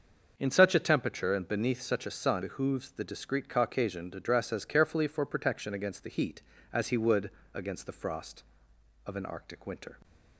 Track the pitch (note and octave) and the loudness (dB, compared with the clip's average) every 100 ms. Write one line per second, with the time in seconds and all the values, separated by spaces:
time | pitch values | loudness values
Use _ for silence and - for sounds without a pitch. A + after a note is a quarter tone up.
0 | _ - _ _ C3+ - F#3 E3 - D3 | _ -20 _ _ 2 8 8 8 4 2
1 | B2 - F#2 G2 F2+ G#2 A#2+ A#2+ - B2 | 2 -2 0 0 0 0 0 -2 -2 -4
2 | G2+ - C#3+ G2 F#2+ - C3+ C3 - - | -4 -2 -2 0 -4 -2 -2 -2 -6 -8
3 | - G2+ - C#3 - B2 A#2 - A2+ F2 | -8 -8 -4 -4 0 0 2 2 0 -2
4 | F2 G2 - A#2+ - G#2+ - D3+ D#3 D#3+ | -8 -8 2 2 2 -4 0 2 4 2
5 | D3+ - C#3+ D3 - - G#2+ G2+ G2+ - | -2 -2 -2 -2 -2 -2 -6 -4 -6 -6
6 | - - A2+ - _ - - A#2 A2+ A#2+ | -8 -4 -4 -6 _ -20 -4 -2 0 2
7 | A2+ G#2 G2 - - - F#2+ F#2 - - | 4 4 2 -12 -12 -6 -6 -6 -10 -6
8 | G2 D#2+ - - - _ _ _ _ _ | -4 -4 -8 -16 -20 _ _ _ _ _
9 | - G2 F2+ E2+ - E2+ - F2+ - - | -8 -6 -6 -10 -12 -12 -10 -10 -12 -18
10 | - - _ | -20 -20 _